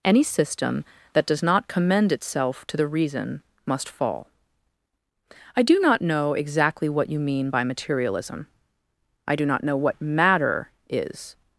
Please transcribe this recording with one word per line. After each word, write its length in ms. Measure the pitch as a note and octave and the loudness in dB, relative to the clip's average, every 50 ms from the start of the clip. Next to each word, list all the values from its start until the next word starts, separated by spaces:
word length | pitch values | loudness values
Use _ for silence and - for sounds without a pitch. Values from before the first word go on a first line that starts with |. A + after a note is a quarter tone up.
| _ | _
Any 200 | F#3+ G3+ B3+ D4+ | 6 6 6 4
system 600 | - - - D3+ - - - C3 B2 B2 C#3+ D3+ - - - - _ _ | 2 0 0 0 0 -2 -4 -2 -2 -2 -4 -6 -10 -20 -20 -20 _ _
that 120 | D#3 D#3 | 0 2
does 180 | - D3+ D3+ E3+ | 2 0 0 2
not 240 | E3+ F3+ G3+ - | 2 2 0 0
commend 440 | - - F3+ F3 F3+ F#3+ G3+ G#3+ G3 | -2 -2 0 2 2 4 4 4 2
itself 540 | D3 - - - - C#3+ C3 B2+ C3 - - | 0 -2 -4 -6 -2 -2 -2 -2 -4 -6 -10
to 100 | - - | -8 -2
the 100 | D3+ D3+ | -2 -2
reason 560 | D3 D3+ D#3+ E3 C#3+ C#3+ B2+ G#2 - - D3 _ _ _ _ _ | -2 0 -2 -2 -2 -2 -6 -6 -6 -8 -10 _ _ _ _ _
must 220 | - C3 C3 - - | -4 -4 -4 -4 -12
fall. 380 | - - C3+ A2+ D#2 A#1 - _ _ _ _ _ _ _ _ _ _ _ _ _ _ _ _ _ _ _ _ _ - - - - - | -6 -4 -2 -2 -2 -6 -10 _ _ _ _ _ _ _ _ _ _ _ _ _ _ _ _ _ _ _ _ _ -20 -20 -20 -4 0
I 80 | B3+ B3+ | 0 4
do 160 | B3 E4 G4 | 4 4 4
not 220 | F#4+ D#4 A#3 - | 6 4 4 4
know 320 | - E3+ D#3 D3+ D3 D3 D3 | 2 0 0 2 0 0 0
exactly 560 | - D3+ D3 C#3+ D#3+ D3 D3+ - - D#3+ D3+ | -2 -4 -2 2 2 2 2 2 -2 -4 -2
what 200 | D3 D3 - - | 0 -2 -2 -2
you 100 | D3+ D3 | -2 -4
mean 320 | D3 C#3+ C#3 C3+ C3+ C3+ | -2 -2 -2 -2 -2 -2
by 140 | C3+ B2 B2 | -2 -2 -2
materialism. 840 | B2+ C3 - - - D3 B2+ B2 A2+ F#2+ F2 F2+ - - D#2+ - _ _ _ _ _ _ _ _ _ _ _ _ _ _ _ _ - | -2 -4 -6 -4 -4 -2 -2 0 -2 -2 -4 -6 -8 -12 -12 -14 _ _ _ _ _ _ _ _ _ _ _ _ _ _ _ _ -4
I 80 | D3 | -2
do 100 | D3 D3 | 0 0
not 180 | C#3+ C#3 - - | 0 0 0 0
know 120 | D3 C#3+ | -2 -2
what 240 | C3+ C#3+ C#3+ - _ | 0 0 0 -2 _
matter 720 | D3+ D3+ D3+ D#3 E3+ F#3 F#3+ E3 C#3+ A#2+ D2+ D#2 - - _ _ _ _ | -6 -2 0 2 4 4 4 4 2 0 -2 -4 -6 -10 _ _ _ _
is. 480 | - A2+ C#2+ - - - - - - _ _ _ _ | -4 -4 -4 -4 -10 -14 -16 -18 -20 _ _ _ _